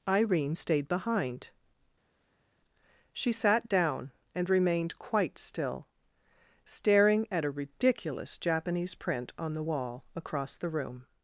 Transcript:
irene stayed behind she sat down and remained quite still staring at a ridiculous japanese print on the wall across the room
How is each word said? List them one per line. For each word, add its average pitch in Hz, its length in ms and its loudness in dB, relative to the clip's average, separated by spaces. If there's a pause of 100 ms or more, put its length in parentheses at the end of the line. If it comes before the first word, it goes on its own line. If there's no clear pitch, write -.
irene 190 480 2
stayed 151 340 0
behind 147 600 -2 (1600)
she - 200 -2
sat 220 360 2
down 139 440 0 (220)
and 180 160 -2
remained 175 480 2
quite - 400 0
still 135 500 -6 (760)
staring 208 680 4
at 160 160 -2
a 147 40 0
ridiculous 151 880 -2
japanese 175 580 -2
print 127 440 -4
on 160 160 -4
the 156 100 -6
wall 131 420 -4 (100)
across 143 440 -6
the 175 100 -4
room 131 380 -6 (180)